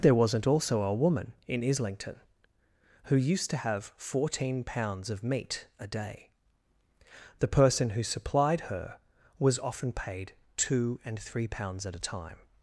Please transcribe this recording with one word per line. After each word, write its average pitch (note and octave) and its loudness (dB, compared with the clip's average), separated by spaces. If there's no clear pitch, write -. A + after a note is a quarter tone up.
"There C#3 10
wasn't A2+ 4
also C3 2
a G2+ 2
woman A#2 0
in A#2+ -2
Islington B2 -2
who C#3+ 2
used C#3 2
to D#3 -2
have A2 -4
fourteen C3 -2
pounds G2+ -4
of G2+ -6
meat B2 -4
a G2+ -10
day. G#2 -8
The C3 2
person C3 4
who A2+ -2
supplied D3 0
her - -10
was C3 4
often B2 -4
paid F#2+ -8
two A#2+ 0
and A2 -6
three - -4
pounds F#2+ -6
at F2+ -6
a F2 -10
time. E2 -8